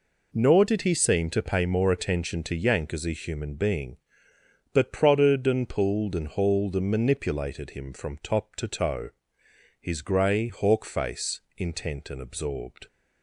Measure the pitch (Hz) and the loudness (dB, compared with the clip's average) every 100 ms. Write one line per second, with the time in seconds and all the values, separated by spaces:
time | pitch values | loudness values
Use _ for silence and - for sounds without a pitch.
0 | _ _ _ 113 127 175 202 220 185 165 | _ _ _ 2 6 6 6 2 2 2
1 | - 87 82 107 - 95 87 92 95 90 | 2 2 2 -2 -2 0 2 2 4 2
2 | - 90 85 85 78 85 107 101 73 78 | 0 -2 -2 -6 -4 -2 0 0 -2 -4
3 | 85 76 - 76 73 73 104 85 65 62 | -4 -6 -6 -6 -6 -2 -2 -2 -6 -14
4 | _ _ _ _ _ _ _ 135 127 - | _ _ _ _ _ _ _ 0 0 2
5 | 151 143 143 139 131 127 120 - 98 104 | 4 6 4 4 2 0 -2 0 0 0
6 | 107 87 76 - 98 101 101 92 95 107 | -2 -4 -4 0 2 2 0 -2 0 2
7 | 120 135 92 73 71 67 69 - 67 65 | 2 0 -2 -4 -4 -8 -10 -10 -12 -10
8 | 78 73 - 107 - - 110 - 82 64 | -10 -10 -2 -2 -2 -10 -8 -2 -2 -2
9 | 60 _ _ _ _ _ _ _ - 82 | -8 _ _ _ _ _ _ _ -6 -6
10 | - 95 98 104 117 - 101 110 - - | 0 2 2 0 -2 0 2 2 0 -4
11 | 64 58 - - _ - 90 - 82 71 | -4 -6 -8 -10 _ -6 -4 -4 -6 -8
12 | - 65 65 - 73 67 62 - - _ | -8 -10 -10 -6 -4 -4 -8 -14 -20 _
13 | _ _ | _ _